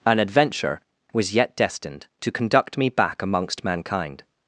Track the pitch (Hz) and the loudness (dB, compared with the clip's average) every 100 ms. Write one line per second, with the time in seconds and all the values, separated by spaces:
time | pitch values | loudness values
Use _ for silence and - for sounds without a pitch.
0 | - 110 101 101 151 - 73 73 _ _ | 4 2 4 4 2 0 -4 -4 _ _
1 | _ 117 95 107 123 - 104 - 78 71 | _ -2 0 2 2 2 0 0 -10 -12
2 | - _ 120 - 113 - - - 131 - | -18 _ -6 -4 2 2 2 -2 0 2
3 | 90 - 98 92 90 - 95 87 - 98 | 0 0 -2 -2 -2 -6 -4 -4 -2 -4
4 | 78 69 _ _ | -4 -10 _ _